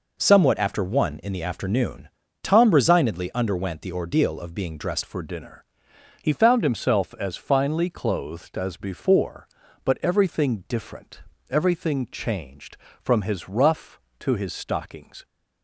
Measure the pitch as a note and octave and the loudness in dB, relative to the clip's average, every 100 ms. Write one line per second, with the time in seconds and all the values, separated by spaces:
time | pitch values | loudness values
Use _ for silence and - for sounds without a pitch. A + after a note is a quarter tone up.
0 | _ _ - G3+ D3+ G2 G2+ - F#2 B2+ | _ _ 4 6 6 2 0 -2 -2 0
1 | F2 D2 G2+ F#2 E2 - F#2+ A#2 F#2+ A1+ | 0 -2 -6 -4 -4 -4 -2 0 0 -4
2 | D#2 _ _ _ - G#3 A#3+ D#3+ A#2+ F3 | -18 _ _ _ 4 6 6 6 6 4
3 | B2+ F2 F2+ A#2+ A2+ F#2 F#2 D#2+ F#2 F2 | 4 -2 -4 -2 -2 0 -2 -4 -6 -6
4 | F2 D3+ G2+ D#2 E2+ E2+ F2+ D#2 F#2 D#2+ | -2 0 0 -2 -8 -6 -6 -6 -6 -6
5 | - F#2+ D#2 E2+ C#2+ - _ _ _ - | -6 -8 -8 -10 -10 -20 _ _ _ -20
6 | - _ - D3 A3+ B3 D#3+ A#2 - G#2+ | -20 _ -4 4 4 4 2 0 2 2
7 | F#2 - G2 - - C3+ C#3 D#3+ F3 - | 0 -4 -6 -6 -2 0 0 -2 -4 -2
8 | A#2+ F2 C#2+ E2 - G#2 F#2+ - G2 F#2 | -2 -2 -4 -10 -10 -6 -6 -6 -8 -4
9 | - F#3+ - - _ _ _ _ - C3 | 2 2 2 -8 _ _ _ _ -2 0
10 | E3 F#3+ F#3+ - C#3+ G#2+ - A#2 - - | 0 2 0 0 0 -2 -4 -6 -6 -16
11 | - - - _ _ C#3 F3+ F3 E3 C#3 | -16 -20 -20 _ _ 0 0 -2 -2 -4
12 | B2 - - G2 C#2 C#2+ - - - _ | -4 -6 -4 -4 -8 -18 -20 -20 -20 _
13 | - A#2 G2 F#2+ - G2+ D3 D#3+ - - | 0 0 0 -6 -4 2 2 2 -10 -20
14 | _ _ - A2 F#2+ - - E2+ - D#2 | _ _ -2 -2 -2 -8 -6 -6 -6 -16
15 | D2+ - - _ _ _ | -16 -20 -20 _ _ _